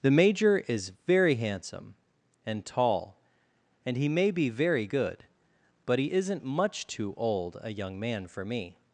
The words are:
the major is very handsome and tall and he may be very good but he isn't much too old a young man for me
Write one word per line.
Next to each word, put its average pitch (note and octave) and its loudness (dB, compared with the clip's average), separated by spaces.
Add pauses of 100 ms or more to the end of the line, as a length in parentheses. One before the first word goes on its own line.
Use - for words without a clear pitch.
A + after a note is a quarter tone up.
the C#3 6
major G3 6
is G2 -4 (120)
very F3+ 4
handsome G#2 -6 (500)
and G#2+ -6
tall G2+ 0 (680)
and B2 -2
he C#3+ 0
may F3+ 2
be E3+ 0
very B2 0
good G2+ -4 (600)
but B2 2
he C3+ 0
isn't F#3 -2
much D#3+ -2
too G2+ -8
old F#2 -2
a A2 -8
young F#2+ -8
man G#2+ -6
for F#2+ -10
me G2 -8 (160)